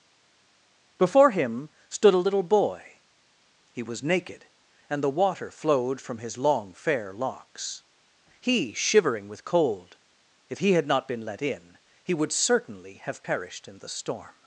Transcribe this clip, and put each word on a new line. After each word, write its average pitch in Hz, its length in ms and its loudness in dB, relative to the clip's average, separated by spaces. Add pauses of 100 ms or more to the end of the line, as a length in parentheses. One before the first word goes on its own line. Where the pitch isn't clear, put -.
(960)
Before 226 340 6
him 139 380 -2 (200)
stood 202 240 6
a 185 40 4
little 190 260 2
boy; 165 580 0 (720)
he 120 120 -8
was 113 180 -10
naked, 165 460 -4 (420)
and 143 140 -4
the 143 60 2
water 160 420 -2
flowed 135 480 0
from 117 200 -10
his 110 180 -12
long 120 360 -2
fair 113 400 -4
locks. - 720 -10 (560)
He 180 340 -2
shivering 127 540 2
with 104 160 -14
cold; 110 540 0 (520)
if 127 100 -10
he 185 140 2
had 160 140 2
not 139 200 0
been 117 180 -6
let 104 160 -8
in, 90 360 -6 (260)
he 180 100 -4
would 151 180 -2
certainly 98 720 -2
have - 200 -10
perished 104 460 -8
in 98 120 -20
the - 100 -16
storm. - 460 -10 (120)